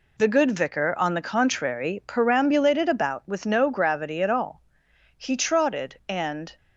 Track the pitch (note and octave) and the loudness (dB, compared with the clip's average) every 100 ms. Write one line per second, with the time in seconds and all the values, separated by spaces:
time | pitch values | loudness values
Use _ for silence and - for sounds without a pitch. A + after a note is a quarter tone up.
0 | _ - A3 B3+ D4 F#3 D#3+ D3+ D3+ - | _ 0 2 4 2 2 -2 0 -2 0
1 | F3 E3+ - A3 B3+ - C3+ A#2+ C#3 G3+ | 0 0 -2 0 0 0 -4 -4 -4 -6
2 | - B3 A#3 B3 C#4 D4 C#4+ D4 E4 B3+ | -6 0 2 2 4 4 4 2 0 0
3 | C#3+ C3+ - G3 G#3+ A3 C#4 B3 E3 D3+ | -2 -4 -8 -6 0 2 2 2 0 0
4 | D3+ D#3 F#3+ A3+ F3 - _ _ _ _ | -4 -2 0 0 -2 -10 _ _ _ _
5 | _ _ - C4 - E4 D4+ D#3 C3+ - | _ _ -6 -4 0 2 2 -2 -8 -12
6 | - F#3 D#3 D3+ E3 - _ | -6 -4 -4 -4 -10 -16 _